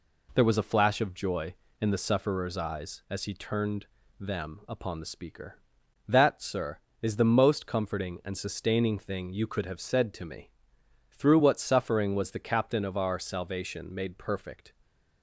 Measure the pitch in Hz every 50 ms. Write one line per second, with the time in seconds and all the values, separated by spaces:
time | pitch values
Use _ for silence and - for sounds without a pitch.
0 | _ _ _ _ _ - - 135 120 110 107 110 98 - - 107 104 104 104 -
1 | 113 95 90 - - 95 90 82 78 87 - _ _ _ _ _ 110 107 101 -
2 | - - 107 - - 107 95 92 90 90 90 92 82 78 80 76 76 - - -
3 | _ _ 101 98 - 107 95 - - - 107 104 104 104 104 101 - _ _ _
4 | _ _ _ _ 98 95 98 87 78 78 80 101 - - 113 - - 95 85 80
5 | 78 - - _ 87 82 _ - - - - _ _ _ _ _ _ _ _ _
6 | _ - 107 127 143 151 - _ - - - 98 82 73 - _ _ _ _ _
7 | - 113 104 104 117 113 117 127 131 143 147 - - - - 113 107 - - 98
8 | 95 90 87 - _ 98 98 - - 101 - - - 113 110 117 120 113 107 98
9 | - - 98 92 92 90 92 101 110 110 - 104 95 92 92 - - - - 127
10 | 123 104 - - 87 80 69 52 - _ _ _ _ _ _ _ _ _ _ _
11 | _ _ _ - - 143 156 160 147 - - - - - 131 127 - - 117 107
12 | 104 101 98 98 95 - - 95 - - 117 113 110 - - 107 101 98 95 101
13 | 95 92 92 92 - - 98 92 90 87 95 92 92 - - - 78 85 90 95
14 | 95 92 90 - - - 104 - - - - _ _ - _ _ _ _ _ _
15 | _ _ _ _